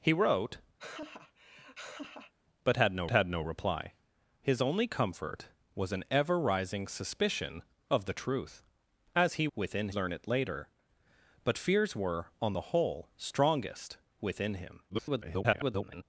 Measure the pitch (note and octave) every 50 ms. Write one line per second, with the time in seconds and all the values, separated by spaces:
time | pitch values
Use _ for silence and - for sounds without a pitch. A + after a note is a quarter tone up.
0 | - D#3 D#3+ E3 G3 A#2 - F#2 G#2 - - - - _ _ _ - - - -
1 | D4+ - - - - - _ _ - - - - - - C4 - - - - -
2 | - - - - - - _ _ _ _ _ _ _ B2+ A#2+ B2+ A#2+ G2+ F#2 F#2
3 | F2 D#2+ A#2 A2 F#2+ F2 F2 E2+ D#2 D#2+ D#2+ - - G2 E2+ D2 - - - _
4 | _ _ _ _ _ _ _ _ _ - C3 A#2 - B2+ D#3+ G3+ A#3+ A3+ - -
5 | B2 F#2+ F2 - - D#2 - - - - _ _ _ _ _ G2+ F#2+ F2+ G2+ F#2+
6 | - - - C#3 D3 D#3+ F3 F3 D#3 A#2+ F#2+ F#2+ F#2+ F#2 G#2 G2+ G2 G2 - -
7 | G2+ - - _ G3+ G#3 - - F2 C2+ D2 - - _ _ _ _ _ D3 A2+
8 | G2 G2 - - - B2 C3 B2+ D#2 - - - _ _ _ _ _ _ _ _
9 | _ _ _ F3 F3+ E3+ - - D#3 D3 _ A2 G2 - - G2+ G#2+ G2+ G2+ G2+
10 | F#2 F2+ F2 - - G#2 A#2 C3+ C3 - D#2+ C#2 D2 _ _ _ _ _ _ _
11 | _ _ _ _ _ _ _ _ _ A#2+ A#2 - - - F#3 G#3 G#3+ G3 - A2+
12 | G2 F2+ E2+ E2 E2+ - _ _ A#2 G#2+ G2 F2+ - - - E3+ D#3+ G#2 C#2+ D2+
13 | - _ _ - - - - - C#3 D3+ D#3+ C#3 - - - - - - - _
14 | _ _ _ _ A2 G2 F2 - G2+ G#2+ G2+ F2 F2 - D#2+ E2+ _ _ F#2 G#2+
15 | - D3+ C#3+ A#2 - C#2 D#2+ F#2+ G2 G#2 G#2 - - C3 G#2 G2 G2+ - - F2
16 | -